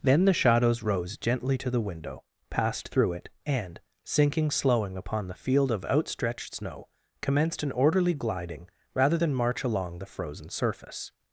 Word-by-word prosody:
Then 140 +7 +6
the 195 - +7
Shadows 120 -4 +4
rose 100 -1 -2
gently 130 +3 0
to 130 - -3
the 125 -1 +1
window, 90 -7 -7 0.3
passed - - -1
through - - +2
it, 85 - -10 0.2
and 120 - -2 0.2
sinking 150 +1 +2
slowing 115 -9 +2
upon 105 +1 -4
the 90 - -8
field 135 +3 +2
of 105 -4 -2
outstretched 130 -5 -1
snow, - - -8 0.3
commenced 150 +4 +1
an 145 -2 -1
orderly 170 +7 +3
gliding 90 - -5 0.3
rather 135 +5 +4
than 165 -4 +1
march 120 0 0
along 95 -8 -2
the 95 - -9
frozen 75 -6 -8
surface. - - -4
120 Hz, 165 wpm, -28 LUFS, 95-140 Hz, 0.3 s, the